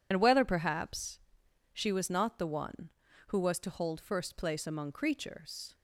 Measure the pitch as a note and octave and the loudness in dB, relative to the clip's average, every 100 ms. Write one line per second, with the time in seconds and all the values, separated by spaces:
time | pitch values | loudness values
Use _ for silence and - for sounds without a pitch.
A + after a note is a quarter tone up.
0 | _ F#3+ A3+ C4+ B3 E3+ D#3+ D#3 - - | _ 6 8 8 6 2 0 -2 -4 -8
1 | - - - _ _ _ _ - G#3+ F#3+ | -10 -12 -20 _ _ _ _ -4 0 0
2 | F3+ F3+ A#3 - E3 D3+ - - E3 _ | 0 0 0 -2 -4 -2 -4 -10 -16 _
3 | _ - - G3+ F3+ F3 F#3+ - E3+ D#3+ | _ -20 -4 0 2 0 -6 -4 -4 -4
4 | - F#3 - - E3+ D3+ - D3+ D3 - | -4 -4 -4 -6 -4 -4 -4 -6 -6 -4
5 | D4+ C#4 - - D#3 - - - | -2 -2 -8 -12 -14 -12 -12 -14